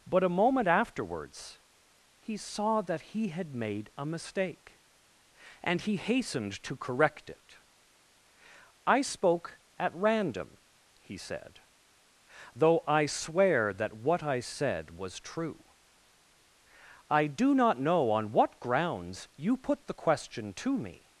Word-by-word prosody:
But 185 +2 +4
a 185 - +4
moment 240 +8 +4
afterwards 175 +7 -1 0.6
he 220 -3 -8
saw 215 +3 0
that 175 -5 -4
he 215 0 -4
had 170 -5 -8
made 105 -2 -5
a 140 - -7
mistake, 165 +2 -6 0.8
and 175 0 +1
he 210 -2 -1
hastened 210 - -1
to 145 - -7
correct 140 +4 +1
it. - - -19 1.3
"I 245 +4 +6
spoke 175 -9 0 0.2
at 180 +1 -1
random," 210 - 0 0.4
he - - -14
said, - - -11 0.9
"though 160 +1 +5
I 150 +1 +5
swear 160 - +3
that 105 +2 -4
what 155 +10 0
I 140 -4 0
said 110 -6 -3
was 90 +1 -10
true. 165 -4 -8 1.4
I 150 0 +5
do 250 - +3
not 240 - +5
know 160 -1 +3
on 110 0 0
what - - +3
grounds 90 +2 -2
you 215 - +1
put 285 +3 -3
the 185 - -10
question 125 -8 -1
to 265 +1 -1
me." - - -12
165 Hz, 130 wpm, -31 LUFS, 130-210 Hz, 1.4 s, I